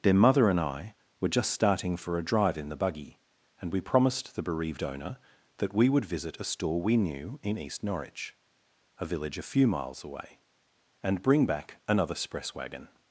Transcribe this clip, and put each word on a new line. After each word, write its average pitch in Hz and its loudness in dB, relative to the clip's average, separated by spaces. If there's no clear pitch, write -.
Their 98 8
mother 120 8
and 90 4
I 76 -6
were 92 0
just 110 0
starting 92 2
for 85 -4
a 85 -2
drive 92 2
in 73 -8
the 76 -8
buggy, 76 -6
and 90 -6
we 95 0
promised - 2
the - -4
bereaved 80 -4
owner 71 -6
that 98 -4
we 117 6
would 135 2
visit 82 -6
a 104 -8
store 87 -2
we 110 2
knew 87 -4
in 104 -4
East 71 -10
Norwich, 90 -8
a 92 -4
village 78 -4
a 87 -10
few 135 2
miles 67 -4
away, 71 -12
and 95 0
bring 139 4
back 76 -6
another 90 2
"'spress" - -8
wagon. 65 -10